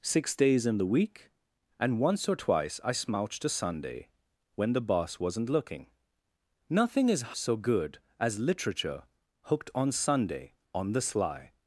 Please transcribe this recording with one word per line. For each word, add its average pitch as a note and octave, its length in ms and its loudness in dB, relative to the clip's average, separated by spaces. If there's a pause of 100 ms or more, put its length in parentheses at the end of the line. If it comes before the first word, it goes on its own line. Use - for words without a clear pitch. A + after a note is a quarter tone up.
six - 340 0
days C3 300 6
in A2+ 120 2
the F#2+ 80 2
week, C3+ 460 0 (480)
and A#2+ 200 0
once F3 280 2
or F#2 80 2
twice D#2 480 0
I B2 80 0
smouched G#2 540 -4
a D3+ 40 2
Sunday D2 600 -6 (440)
when G#2+ 180 0
the B2+ 80 2
boss F#2 400 0
wasn't G2+ 300 -2
looking. B2 360 -2 (840)
Nothing A#3+ 400 2
is D3 280 -2
so - 220 -2
good G2+ 440 0 (200)
as A2 200 0
literature G2+ 640 -4 (400)
hooked - 300 -2
on C3+ 180 0
Sunday, G2 600 0 (200)
on F#2+ 180 -2
the B2+ 100 0
sly. D#2 500 -2 (160)